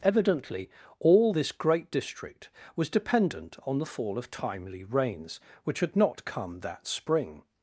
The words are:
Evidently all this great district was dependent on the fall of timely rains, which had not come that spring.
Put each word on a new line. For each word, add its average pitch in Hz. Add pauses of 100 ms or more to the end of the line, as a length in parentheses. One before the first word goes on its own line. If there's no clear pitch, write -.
Evidently 180 (300)
all 208
this 160
great 160
district - (240)
was 165
dependent 180
on 135
the 156
fall 107
of 123
timely 95
rains, 101 (240)
which -
had 170
not -
come 90
that 87
spring. 110 (180)